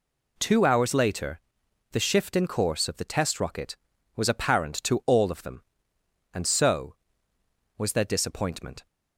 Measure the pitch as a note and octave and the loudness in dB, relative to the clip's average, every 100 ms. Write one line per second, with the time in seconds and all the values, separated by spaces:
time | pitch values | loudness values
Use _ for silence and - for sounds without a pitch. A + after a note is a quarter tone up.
0 | _ _ _ _ - A3 E3+ A#2+ A#2+ C3+ | _ _ _ _ 2 4 6 4 2 2
1 | A#2 - C#2+ D#2 _ _ _ _ _ - | 2 0 -8 -10 _ _ _ _ _ -4
2 | - G3+ - F#3 F3+ - F2+ D#2 - - | 2 2 2 -2 0 0 0 0 -6 -6
3 | - - D3+ - F#2 - C2+ - _ _ | -4 -2 -2 -2 -6 -6 -10 -12 _ _
4 | _ - A2 A2+ - A#2 D#2 - - A#2+ | _ -2 -2 0 0 0 0 -8 -2 -2
5 | - A#2+ G2+ E2 - B1+ _ _ _ _ | 4 4 2 -4 -10 -14 _ _ _ _
6 | _ _ _ F#2 E2+ - C#3+ E2 C#2+ _ | _ _ _ -6 -2 2 2 0 -6 _
7 | _ _ _ _ _ _ _ - G#2+ A#2 | _ _ _ _ _ _ _ -8 -4 -2
8 | G#2 G2 F#2 - F#2+ D#2 - C2 _ _ | -2 -2 -4 -4 -6 -6 -14 -16 _ _
9 | _ | _